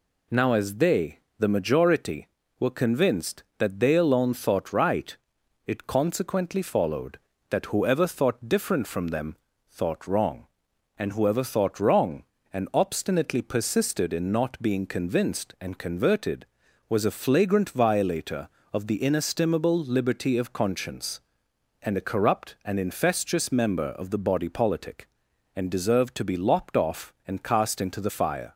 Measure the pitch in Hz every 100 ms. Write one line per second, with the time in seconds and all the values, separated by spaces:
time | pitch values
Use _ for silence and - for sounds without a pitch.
0 | _ _ _ 120 127 113 101 104 175 123
1 | 76 - _ _ 104 104 98 143 175 160
2 | - 73 - _ _ _ 127 - 120 120
3 | 185 98 - - _ _ 104 98 123 165
4 | 165 123 127 120 - 95 - 101 165 95
5 | - - _ _ _ _ - 107 - 131
6 | 165 - 185 190 180 190 180 110 82 73
7 | 64 - _ _ _ 98 - 104 95 135
8 | 175 - 131 - 117 196 - 175 104 -
9 | 85 80 78 78 _ _ _ - 85 78
10 | - 101 98 64 - _ _ _ _ _
11 | 101 104 104 110 127 113 98 - 104 196
12 | 110 69 - _ _ 95 95 143 196 -
13 | - 180 147 131 - 120 - 226 214 -
14 | 85 85 90 110 127 - 113 98 95 95
15 | 87 143 208 - - - 92 92 90 87
16 | 147 208 95 67 - _ _ _ _ 113
17 | 104 - - 143 196 104 - 127 113 104
18 | 98 82 - 73 69 _ _ 104 104 107
19 | 135 151 - - 165 165 170 170 139 127
20 | 123 117 139 120 120 - 101 90 - 65
21 | - - _ _ _ _ _ _ - 95
22 | - 107 110 180 - - 104 98 92 -
23 | 170 - - - - 123 113 85 71 -
24 | 92 104 98 92 85 - 113 78 - -
25 | - _ _ _ _ - 92 92 92 120
26 | 123 - 98 90 101 175 - 117 80 -
27 | - _ - 95 - 113 110 - 95 107
28 | 101 - 80 71 60